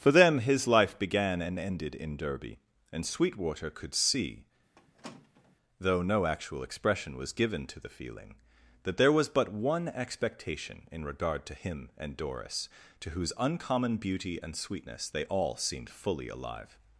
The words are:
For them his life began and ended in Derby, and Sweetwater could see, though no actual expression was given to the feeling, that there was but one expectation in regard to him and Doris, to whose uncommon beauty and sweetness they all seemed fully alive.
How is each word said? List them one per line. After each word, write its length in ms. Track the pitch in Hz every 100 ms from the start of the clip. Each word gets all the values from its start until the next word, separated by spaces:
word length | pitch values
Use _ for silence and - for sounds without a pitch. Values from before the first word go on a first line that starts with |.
For 100 | 139
them 280 | 156 175 147
his 260 | 113 135
life 320 | 120 113 98 -
began 460 | 95 101 98 90
and 160 | 85 90
ended 340 | 95 87 78
in 240 | - 78 73
Derby, 400 | 76 67 58 53 _ _ _
and 140 | 80
Sweetwater 640 | - - 175 107 82 73 80
could 240 | - 73
see, 520 | - - 135 78 53 - _ _ _ _ _ - - _ _ _ _ _ _
though 240 | 92 90
no 240 | 90 107
actual 380 | 85 76 - 71
expression 540 | 64 - 107 98 - 64
was 160 | 69
given 340 | - 113 87 67
to 140 | -
the 80 | -
feeling, 480 | - 62 53 50 52 _ _ _ _
that 120 | -
there 160 | 90 135
was 160 | 156 147
but 240 | 139 110
one 380 | 104 120 170 170
expectation 1000 | - 123 - 113 - - 76 - 50 -
in 100 | 80
regard 420 | 73 71 85 73 -
to 80 |
him 360 | 78 95 76 64 -
and 180 | 76
Doris, 540 | 67 73 64 50 - - - - _
to 100 | -
whose 220 | 82 82 -
uncommon 580 | 127 170 - 127 123 110
beauty 420 | 95 95 95 85
and 120 | 80
sweetness 540 | - - 95 - 60 -
they 160 | 76
all 320 | - 98 78
seemed 340 | 60 - 67 57
fully 380 | - 104 78 60
alive. 500 | 62 60 57 53 - _